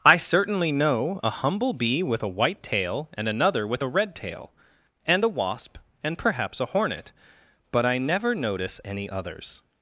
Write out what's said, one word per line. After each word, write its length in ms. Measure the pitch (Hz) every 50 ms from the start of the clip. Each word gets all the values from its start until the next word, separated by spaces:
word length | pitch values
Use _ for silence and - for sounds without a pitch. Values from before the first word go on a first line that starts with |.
| _
I 140 | 147 165
certainly 540 | 175 - - - 185 196 - 208 190 175 160
know 480 | 143 139 147 151 131 110 123 165 196 -
a 80 | - 113
humble 440 | - - - 139 185 202 233 269 196
bee 280 | 120 120 113 123 160
with 220 | 190 143 117 113
a 60 | - 101
white 340 | 90 95 113 - 165 -
tail 480 | - - 117 101 92 87 98 131 156 - -
and 140 | - 110 110
another 380 | 107 113 151 196 175 117 107
with 180 | 104 120 123
a 60 | 139
red 260 | 127 131 185 220 202 170
tail, 380 | - - 90 80 - - - _ _ _ _ _ _ _ _ _ _ _
and 180 | - 175 190 220
a 40 |
wasp, 500 | 226 190 127 98 92 104 120 - - _ - - _ _ _ -
and 140 | 151 165
perhaps 420 | - - 233 170 123 110 95 - -
a 60 | 127
hornet, 460 | - - 190 220 160 92 - - - _ _ - - - - _ _ _ _ _ _
but 140 | - 120 120
I 120 | 123 123
never 380 | 127 131 143 170 202 226 240 240
notice 440 | 185 131 110 98 90 92 92 - - -
any 260 | 98 101 101 101 98
others." 520 | 95 95 87 87 80 - - - - - _ _ _ _